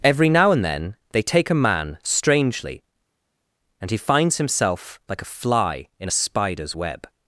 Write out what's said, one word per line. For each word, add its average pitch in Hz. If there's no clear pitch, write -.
Every 143
now 175
and 123
then 80
they 110
take -
a 156
man 80
strangely, 139
and 95
he 110
finds 147
himself 107
like -
a -
fly 92
in 95
a 92
spider's 87
web. 80